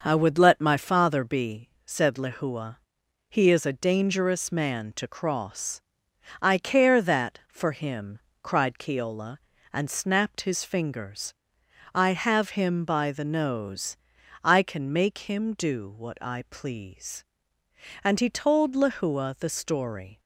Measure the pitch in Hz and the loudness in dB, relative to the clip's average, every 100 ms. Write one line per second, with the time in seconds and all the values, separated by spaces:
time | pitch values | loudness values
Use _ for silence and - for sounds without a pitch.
0 | 151 156 160 151 180 - 151 143 - 180 | 2 4 4 8 8 8 4 2 2 4
1 | 175 143 120 139 117 107 120 _ - - | 4 2 -2 -2 -2 -8 -16 _ -14 0
2 | 151 131 131 - 139 117 110 117 _ _ | 2 2 -8 -6 -6 -6 -10 -14 _ _
3 | _ _ _ - 185 170 151 135 180 185 | _ _ _ 4 6 6 2 -2 0 2
4 | 196 190 185 180 - 170 147 120 107 - | 0 0 0 -2 -2 -2 -2 -4 -8 -8
5 | 131 - 170 135 104 - - - _ _ | -10 -4 -4 -2 -6 -10 -10 -10 _ _
6 | _ _ - - 190 190 - 269 254 247 | _ _ -20 -2 0 0 2 4 6 4
7 | 175 139 120 - _ - 170 135 151 120 | 4 2 0 -6 _ -4 -4 -2 -6 -6
8 | 101 107 _ _ - 165 131 - - 131 | -10 -14 _ _ -2 0 0 -2 -6 -4
9 | 117 110 110 131 _ _ _ 139 143 - | -4 -8 -12 -14 _ _ _ -6 -4 -4
10 | 190 190 208 - - 175 - 185 156 127 | 0 0 0 -4 -4 -4 -2 -2 -2 -6
11 | 98 101 - _ _ _ _ _ - - | -10 -12 -14 _ _ _ _ _ -6 0
12 | 185 180 240 214 202 208 185 175 165 156 | 0 2 2 2 0 0 0 0 0 0
13 | 147 139 147 160 147 117 101 95 - - | 0 -4 -4 -2 -2 -4 -6 -8 -10 -12
14 | _ _ _ - 156 185 190 160 135 156 | _ _ _ -4 4 4 4 -4 -2 0
15 | 202 - - 202 220 214 160 123 98 107 | 0 -2 -6 -4 -4 -2 -2 -2 -8 -12
16 | 117 - 120 123 - - 143 113 98 - | -12 -10 -8 -8 -10 -10 -8 -8 -12 -14
17 | - - _ _ _ _ _ _ - - | -14 -14 _ _ _ _ _ _ -20 -4
18 | 202 202 240 - 294 302 302 269 277 - | 0 2 0 0 2 4 2 2 0 0
19 | 170 139 135 131 165 - - 151 123 104 | -2 -2 -4 -4 -6 -6 -4 -4 -4 -8
20 | 95 107 | -14 -20